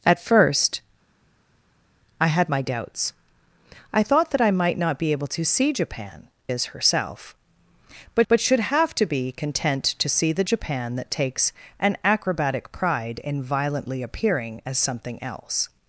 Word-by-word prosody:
At 175 0 +5
first, 210 -11 +5 1.4
I 160 - +4
had 175 +2 +2
my 140 -2 0
doubts. 125 -4 -4 0.8
I 215 - +4
thought 310 +9 +3
that 275 -4 +1
I 220 - +5
might 175 -2 +1
not 165 -5 -1
be 160 -2 0
able 145 -1 -2
to 165 +4 -4
see 265 - +3
Japan, 105 - -7 0.2
is 125 -1 -1
herself, - - 0 0.8
but 230 0 +4
but 230 0 +5
should 260 0 +3
have 300 +9 +1
to 215 - +3
be 130 -7 -3
content 145 -1 -2
to 150 - +1
see 160 +4 +3
the 195 - 0
Japan 145 - -3
that 125 - -7
takes 135 -4 +1 0.3
an 200 0 +1
acrobatic 170 - 0
pride 120 -11 -3
in 145 -1 -4
violently 135 -1 -3
appearing 120 - -3
as 130 0 -2
something 120 -3 -2
else. - - -3
150 Hz, 155 wpm, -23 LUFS, 130-195 Hz, 1.4 s, At